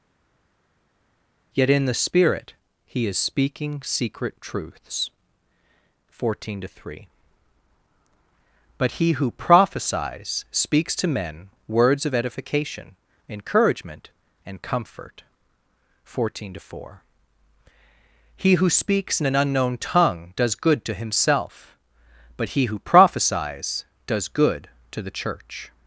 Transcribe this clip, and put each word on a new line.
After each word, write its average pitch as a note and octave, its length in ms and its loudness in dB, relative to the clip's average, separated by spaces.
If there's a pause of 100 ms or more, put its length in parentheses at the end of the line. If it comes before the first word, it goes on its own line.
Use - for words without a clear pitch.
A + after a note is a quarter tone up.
(1500)
Yet C3 140 2
in C#3 160 4
the B2+ 100 0
Spirit D#3+ 600 0 (320)
he A#2+ 200 -2
is G2 120 -4
speaking C#3 640 -4
secret - 580 -6
truths. - 720 -8 (1000)
Fourteen G#2+ 540 -6
to F2+ 60 -10
three - 400 -16 (1700)
But B2 140 0
he E3 200 2
who B2+ 180 0
prophesies - 1200 2
speaks - 460 0
to - 100 -2
men F#2 420 -4 (200)
words B2 380 4
of C3 80 0
edification, B2 800 -4 (340)
encouragement A2 800 -2 (380)
and F#2+ 160 -12
comfort. - 640 -8 (760)
Fourteen G#2+ 520 -4
to G2 60 -12
four - 420 -14 (1300)
He F#3+ 200 4
who F3 160 4
speaks - 500 -2
in D3 60 0
an C3+ 80 0
unknown C3+ 420 0
tongue F#2 580 0
does B2 200 0
good - 320 0
to G#2 80 -4
himself, A2+ 840 -2 (600)
but A#2 120 -2
he C3+ 140 2
who G#2+ 140 -2
prophesies F2+ 1040 4 (220)
does G#2+ 200 -2
good F#2 440 0 (200)
to G#2 120 -6
the F#2+ 100 -8
Church. - 600 -10 (140)